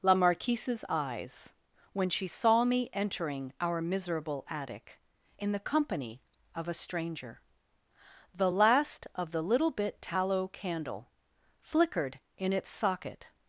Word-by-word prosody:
la 190 0 +7
Marquise's 220 +6 +2
eyes - - -4 0.4
when 190 -2 +1
she 190 +2 +1
saw 225 +6 +5
me 245 0 +2
entering 160 -10 -2
our 170 -1 0
miserable 165 -5 -2
attic 140 -5 -8 0.4
in 205 0 -1
the 205 - 0
company 170 - -1 0.3
of 165 +1 -5
a 170 - -1
stranger. 165 -8 -5 0.9
The 185 0 +3
last 225 +10 +5
of 180 -3 -4
the 160 -1 -1
little 250 - +3
bit 205 -5 -3
tallow 185 0 0
candle 175 -5 -6 0.5
flickered 310 - +1 0.2
in 190 0 0
its 190 - -1
socket. 190 -5 -3
185 Hz, 130 wpm, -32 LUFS, 165-210 Hz, 0.9 s, la